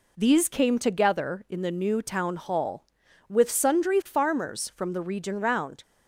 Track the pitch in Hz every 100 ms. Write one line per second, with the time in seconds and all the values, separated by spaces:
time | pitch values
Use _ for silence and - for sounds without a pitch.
0 | _ - 220 302 339 - 254 240 240 180
1 | 202 175 135 185 - 180 180 175 196 220
2 | 220 196 175 175 - 175 120 92 _ _
3 | _ _ _ 208 240 - 269 330 349 392
4 | - 294 294 302 170 - - _ 180 180
5 | 175 202 190 202 220 240 139 147 _ _